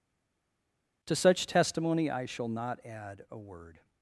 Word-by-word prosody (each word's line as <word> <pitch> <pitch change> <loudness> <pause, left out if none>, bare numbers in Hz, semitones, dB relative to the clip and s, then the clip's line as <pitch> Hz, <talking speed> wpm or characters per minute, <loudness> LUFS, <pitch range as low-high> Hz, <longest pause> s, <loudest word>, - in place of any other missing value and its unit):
To - - 0
such 185 -1 +5
testimony 165 -2 +1
I 125 -2 -5
shall 120 -1 -7
not 115 +2 -6
add 105 -4 -14
a - - -15
word. 85 -6 -19
120 Hz, 135 wpm, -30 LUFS, 100-165 Hz, -, such